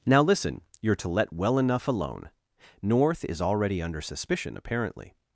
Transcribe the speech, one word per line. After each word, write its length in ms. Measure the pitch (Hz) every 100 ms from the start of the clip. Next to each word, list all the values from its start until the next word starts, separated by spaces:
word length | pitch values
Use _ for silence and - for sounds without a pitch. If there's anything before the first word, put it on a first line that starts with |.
Now, 180 | - 135
listen, 380 | 151 196 - 64 _ -
you're 140 | 110
to 140 | 101 90
let 220 | 90 -
well 280 | 85 101 131
enough 280 | 131 127 -
alone. 440 | 113 73 50 - _ _ _ - _
North 420 | 98 120 147 165
is 160 | - 80
already 400 | 90 104 101 92
under 200 | 85 78
suspicion 560 | - 73 - 180 - 50
apparently. 560 | - 120 110 - 95 _ _